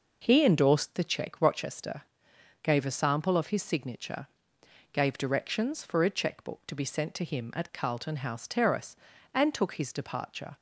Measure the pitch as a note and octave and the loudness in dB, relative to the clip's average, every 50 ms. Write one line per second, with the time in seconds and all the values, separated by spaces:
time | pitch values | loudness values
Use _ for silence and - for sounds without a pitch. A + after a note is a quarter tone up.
0 | _ _ _ _ - - A#3+ D4+ D#4 A#3+ E3 C#3 C#3+ C3+ D3 D3+ - - _ - | _ _ _ _ 4 6 6 8 8 6 6 8 8 6 6 6 2 -6 _ -6
1 | E3 - - - - - - - D#3+ D3+ - - - C3 - - - - - D3 | -4 -2 -2 -4 -4 -8 -2 2 2 2 2 2 -8 -8 -10 -10 -10 -10 -10 -10
2 | - _ _ _ _ _ _ - - - _ _ - - D3+ C#3+ C3 C#3 - - | -12 _ _ _ _ _ _ -20 -20 -20 _ _ 0 2 2 2 2 0 -4 0
3 | - C#3+ C#3+ D3+ D3 F#3 F#3 E3+ D3+ - G#3 G3 - - - C#3 - C3 A2+ - | 0 2 2 2 0 2 0 0 0 0 -4 -4 -2 -2 -4 -4 -4 -8 -10 -10
4 | - - - - C#3+ _ _ _ _ _ _ _ - _ - - _ _ - C#3+ | -10 -10 -10 -10 -10 _ _ _ _ _ _ _ -20 _ -20 -20 _ _ 0 0
5 | C#3+ C#3 - - C#3+ B2+ C#3 C3+ - - - - A3 C4 D#4 - - - - E3 | 0 0 0 -2 -2 -2 -2 -2 -2 -4 -4 -2 -2 -2 -4 -8 -8 -2 2 2
6 | E3 F#3+ - - - D#3 - - _ - - _ _ - B2 C3+ C#3 - - - | 2 2 0 -2 -4 -4 -4 -6 _ -10 -10 _ _ -12 -6 -6 -6 -4 -2 -4
7 | D3+ E3 - - F3+ - - B2+ A#2 A#2 - - E3+ - - - - B2+ A#2+ A#2 | -4 -4 -4 -8 -6 -4 -4 -6 -6 -6 -6 -6 -8 -8 -6 -4 -4 -4 -4 -4
8 | - D#3+ D#3 C#3 B2+ B2+ A2+ A2+ - - - A#3+ A#3+ G3 B2+ - - - - _ | -6 -6 -6 -4 -4 -6 -6 -8 -10 -6 0 2 2 2 2 0 -4 -12 -20 _
9 | - - - - - _ - B3+ C#4+ D#4 D4 - G#3+ F3+ - - C#3+ - - - | -20 -20 -20 -20 -20 _ 0 0 0 0 2 0 -2 -2 0 -6 -6 -4 -4 -8
10 | C3 - - B2 - - - - C#3 - C#3+ _ | -6 -4 -6 -6 -6 -6 -10 -12 -12 -12 -12 _